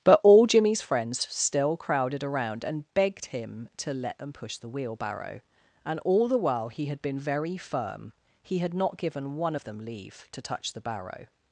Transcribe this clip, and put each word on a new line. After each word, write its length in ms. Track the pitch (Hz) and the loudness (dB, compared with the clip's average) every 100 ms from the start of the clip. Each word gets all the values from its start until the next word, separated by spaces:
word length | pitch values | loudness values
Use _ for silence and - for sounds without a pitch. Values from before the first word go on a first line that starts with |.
But 160 | - - | 8 8
all 240 | 202 208 233 | 12 10 10
Jimmy's 340 | 226 214 220 | 6 4 0
friends 460 | - 127 117 123 - | 0 -2 -2 -6 -8
still 480 | - - 143 143 165 | -4 -2 2 0 -2
crowded 460 | - 143 131 139 | -2 0 0 -4
around 400 | 139 139 113 110 | -4 -2 -4 -4
and 280 | - 156 147 | -6 -6 -2
begged 320 | - 196 196 | 0 0 -2
him 440 | - 127 110 107 117 - | -10 -8 -8 -12 -14 -10
to 160 | - | -6
let 240 | 131 123 - | -4 -6 -8
them 160 | 139 | -12
push 240 | 139 110 - | -12 -12 -12
the 120 | 117 | -10
wheelbarrow. 720 | 135 123 110 107 101 95 104 _ _ _ _ | -8 -8 -6 -6 -6 -10 -14 _ _ _ _
And 140 | 147 165 | -8 -4
all 280 | - 190 240 | 2 2 4
the 100 | 254 | 2
while 320 | 165 123 113 | 2 0 -4
he 180 | - 143 | -6 -6
had 140 | 143 | -4
been 180 | 143 139 | -6 -4
very 380 | 143 143 160 185 | -4 -2 -4 -8
firm. 560 | - 139 104 104 110 _ _ _ | -6 -4 -4 -8 -14 _ _ _
He 160 | - 185 | -6 -2
had 160 | 175 | -2
not 240 | 180 190 - | -2 -4 -2
given 380 | 165 143 139 | -6 -4 -8
one 200 | 147 165 | -4 -4
of 120 | 151 | -4
them 200 | 113 107 | -6 -10
leave 420 | 110 113 98 - - | -10 -10 -12 -18 -16
to 100 | - | -16
touch 320 | - - - | -10 -8 -8
the 60 | 113 | -8
barrow. 460 | 117 107 92 - - _ _ | -8 -8 -10 -14 -18 _ _